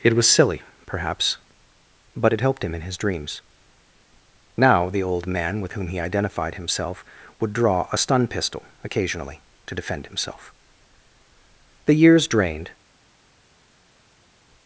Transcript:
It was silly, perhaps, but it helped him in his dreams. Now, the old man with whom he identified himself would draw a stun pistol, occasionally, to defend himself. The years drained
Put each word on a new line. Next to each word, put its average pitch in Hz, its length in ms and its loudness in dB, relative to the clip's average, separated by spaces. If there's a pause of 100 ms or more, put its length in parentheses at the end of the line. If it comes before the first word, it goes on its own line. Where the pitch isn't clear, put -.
It 117 120 6
was 117 120 4
silly, 101 360 4 (240)
perhaps, 90 500 -4 (760)
but 113 180 2
it 107 80 -4
helped 135 220 -2
him 85 100 -6
in 82 80 -8
his 90 160 -10
dreams. 85 440 -6 (1160)
Now, 104 320 4
the 95 140 -2
old 90 240 -2
man 90 340 -4
with 92 120 -8
whom 95 160 -6
he 92 100 -6
identified 90 560 -2
himself 87 500 -6 (340)
would 107 140 -2
draw 104 380 2
a - 60 -2
stun 127 300 2
pistol, - 380 -6 (200)
occasionally, 82 580 -6 (240)
to - 100 -10
defend 92 300 -6
himself. - 480 -12 (1300)
The 151 80 6
years 160 340 8
drained 85 420 0 (2000)